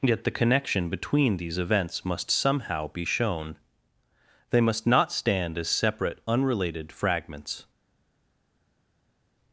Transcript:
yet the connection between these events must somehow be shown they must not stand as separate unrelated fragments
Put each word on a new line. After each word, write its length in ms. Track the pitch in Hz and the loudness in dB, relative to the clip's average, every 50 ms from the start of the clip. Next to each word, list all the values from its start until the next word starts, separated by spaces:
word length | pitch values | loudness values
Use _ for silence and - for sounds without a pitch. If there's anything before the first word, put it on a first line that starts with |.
| - | 2
yet 200 | 123 113 110 - | 0 0 0 0
the 80 | 113 | -4
connection 580 | - - 117 117 127 139 - - - 95 87 82 | 0 2 2 4 4 2 0 0 -2 0 0 0
between 480 | 90 90 - - - 151 143 120 101 | -4 -6 -2 0 2 4 4 4 2
these 200 | 85 87 82 82 | 0 -2 -4 -2
events 460 | 90 90 87 107 101 90 85 - - - | -2 0 2 2 2 2 -2 -6 -6 -4
must 280 | 92 87 85 - - | -4 -4 -2 -2 -4
somehow 560 | - - - 139 143 139 110 - 85 78 78 | -2 0 0 0 0 0 -2 -4 -4 -4 -4
be 180 | 76 _ 87 | -4 _ -6
shown 540 | 85 - - - 120 107 90 80 78 80 80 _ _ _ _ _ _ _ _ _ _ _ _ _ _ _ _ _ _ _ | -4 -4 -2 0 0 0 -2 -2 -4 -8 -10 _ _ _ _ _ _ _ _ _ _ _ _ _ _ _ _ _ _ _
they 100 | - 120 | 2 4
must 260 | 117 113 107 - - | 4 4 2 2 2
not 240 | 120 120 143 170 - | 4 4 4 4 2
stand 480 | - - - 117 101 95 90 85 80 82 | -4 -2 0 0 0 2 0 -2 -4 -4
as 100 | 82 - | -4 -4
separate 520 | - - - 110 107 - 95 87 - _ _ | -2 0 0 -2 0 0 -4 -4 -4 _ _
unrelated 680 | - 117 127 135 135 123 101 92 85 80 82 78 78 - | -2 0 0 0 0 0 0 -2 -2 -4 -6 -10 -12 -8
fragments 720 | - - 95 87 85 80 - 76 71 76 - - - - _ _ _ _ _ _ _ _ _ _ _ _ _ _ _ _ _ _ _ _ _ _ _ _ _ _ _ _ _ _ _ _ _ _ _ _ _ | -4 -2 0 0 -2 -4 -10 -14 -14 -12 -12 -14 -14 -14 _ _ _ _ _ _ _ _ _ _ _ _ _ _ _ _ _ _ _ _ _ _ _ _ _ _ _ _ _ _ _ _ _ _ _ _ _